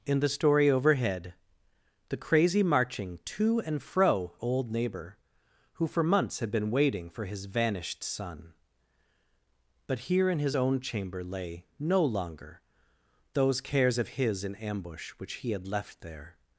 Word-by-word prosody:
In 140 -2 +2
the 145 +1 +2
story 145 +1 +5
overhead 125 - +2 0.7
the - - -3
crazy 175 +6 +4
marching 125 - +1
to 225 +2 +1
and 155 -9 -3
fro 95 - +2
old 120 0 -2
neighbor 115 0 -4 0.5
who 165 - -1
for 165 +2 0
months 195 +5 +2
had 115 -4 -3
been 105 -1 -1
waiting 130 -10 +1
for 110 - -7
his 100 0 -7
vanished 100 -4 -2
son. 85 +1 -7 1.3
But 130 - -2
here 185 +6 +2
in 170 - 0
his 145 -1 0
own 130 0 +2
chamber 95 -8 -5
lay 90 -2 -8
no 175 +4 +3
longer 90 - -5 0.7
those 135 -1 +3
cares 125 -3 +2
of 120 - -1
his 110 -7 -1
in 100 0 -5
ambush 100 -6 -7
which - - -8
he 120 - -5
had 95 -3 -5
left 105 +1 -5
there.... 80 0 -14
120 Hz, 150 wpm, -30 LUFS, 95-145 Hz, 1.3 s, story